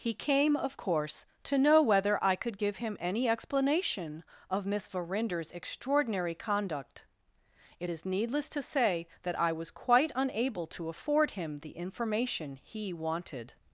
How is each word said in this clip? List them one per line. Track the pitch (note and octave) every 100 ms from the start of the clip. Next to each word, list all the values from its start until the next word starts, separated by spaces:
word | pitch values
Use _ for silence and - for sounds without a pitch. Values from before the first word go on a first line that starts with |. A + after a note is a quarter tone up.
He | A#3
came, | G#3+ - C#4 D4
of | D4 C4 -
course, | - D#3+ D3+ - - _
to | - C#4
know | C#4+ D#4
whether | C4 G3 G3 G#3
I | G3 F#3
could | A#3+
give | G3 G#3 G3+
him | A#3 G#3
any | F3+ G#3 B3+
explanation | A3+ - C#4 C4+ D#4+ - - D#3+ D3+ - - -
of | G3 G3
Miss | G3+ -
Verinder's | F#3 E3+ G3 A3+ F3 D#3+
extraordinary | - - - B3+ C#4+ A#3+ G3 F3
conduct. | E3 - G#3 G3 D3 C3 - - _ _ _ _ _ - _
It | F3
is | E3
needless | F#3+ F#3 A3+ C#4+ -
to | D4+
say | - C#4+ A3+ F3 E3+ -
that | F3+ -
I | E3
was | D#3+ E3
quite | - - B3 D4+ B3
unable | C4+ A3 C4 G#3 E3
to | - E3
afford | - - D4 D4+ G3+
him | D#3+ D3
the | D3+ -
information | F3+ - A3+ G#3+ B3 - C#3+ C3
he | - A3 G#3
wanted. | E3+ D#3+ E3 F3 C3 A2+ - _